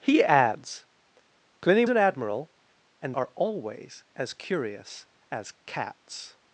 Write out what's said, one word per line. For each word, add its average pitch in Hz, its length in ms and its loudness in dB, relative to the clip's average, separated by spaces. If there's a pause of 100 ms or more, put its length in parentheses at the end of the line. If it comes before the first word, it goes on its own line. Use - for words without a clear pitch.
He 285 220 4
adds - 600 2 (760)
Pliny 208 280 4
an 247 80 2
admiral 135 540 0 (500)
and 131 160 -6
are 127 240 -4
always 147 680 -6 (140)
as 127 160 -6
curious 117 760 -8 (240)
as 110 220 -10 (140)
cats. - 680 -10 (200)